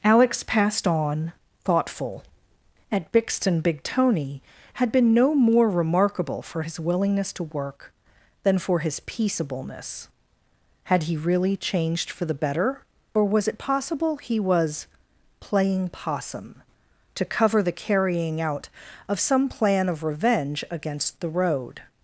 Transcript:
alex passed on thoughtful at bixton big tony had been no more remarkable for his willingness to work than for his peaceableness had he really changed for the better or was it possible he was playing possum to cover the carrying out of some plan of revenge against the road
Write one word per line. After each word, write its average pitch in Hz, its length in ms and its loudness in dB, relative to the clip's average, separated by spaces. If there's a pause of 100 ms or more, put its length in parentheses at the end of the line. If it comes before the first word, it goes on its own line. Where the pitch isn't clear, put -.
alex 233 380 4
passed 208 460 -2
on 156 440 0 (320)
thoughtful 151 600 -2 (640)
at 190 220 -2
bixton 190 500 2
big 156 220 0
tony 170 580 0 (340)
had 233 180 0
been 240 200 6
no 262 220 4
more 233 340 6
remarkable 170 720 2
for - 220 -8
his 160 180 -6
willingness 190 540 0
to - 100 -8
work 143 500 -8 (500)
than 190 160 4
for 175 220 2
his 151 200 -4
peaceableness - 1080 -6 (760)
had 180 200 2
he 165 120 -2
really 180 400 0
changed 165 540 -2
for - 160 -6
the 156 80 -2
better 160 480 -2 (320)
or 208 100 4
was 202 240 2
it - 100 -2
possible 277 600 -2
he 226 200 -4
was 175 500 0 (520)
playing 190 520 0
possum 117 720 -8 (500)
to - 80 -4
cover 214 400 2
the 175 80 0
carrying 170 680 -2
out 156 280 -4 (380)
of 202 140 -2
some 269 260 2
plan 196 400 2
of 160 160 -2
revenge 151 680 0
against 147 520 -6
the 170 80 -4
road 156 540 -2 (200)